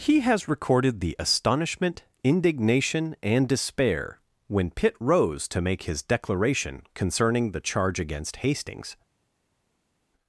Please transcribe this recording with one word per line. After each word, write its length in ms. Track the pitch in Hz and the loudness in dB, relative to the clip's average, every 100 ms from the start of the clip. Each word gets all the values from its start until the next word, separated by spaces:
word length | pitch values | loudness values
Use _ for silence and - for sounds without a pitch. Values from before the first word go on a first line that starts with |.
He 160 | - 302 | 4 4
has 260 | 247 220 - | 4 0 0
recorded 520 | 151 - 127 131 110 | -4 2 4 4 0
the 160 | 85 - | -4 -2
astonishment, 840 | - - - 135 165 - 180 170 _ _ | -2 0 2 2 0 -2 -4 -4 _ _
indignation, 920 | 127 180 170 147 110 127 - 160 160 151 | 2 4 2 2 2 2 2 -2 -4 -4
and 260 | 104 120 131 | 0 2 2
despair 720 | 131 - - 123 78 - - _ _ _ | 0 -2 0 0 0 -4 -12 _ _ _
when 240 | 101 87 | 0 0
Pitt 240 | - 226 - | 0 -2 0
rose 480 | 120 175 101 71 - | 2 2 2 -2 -6
to 120 | 92 | -2
make 220 | 90 95 | -2 -2
his 180 | - 78 | -4 -6
declaration 840 | - 117 - 92 113 135 - 67 _ | -2 -4 -2 0 0 0 -6 -10 _
concerning 580 | - 95 - 117 120 117 | -4 -4 2 2 2 -2
the 80 | 82 | -4
charge 400 | - 110 95 92 | -4 -2 0 -2
against 360 | 78 76 78 - | -6 -6 -8 -4
Hastings. 600 | 139 147 - - - - _ _ _ _ _ _ _ _ _ _ _ _ | -4 -2 -6 -12 -14 -18 _ _ _ _ _ _ _ _ _ _ _ _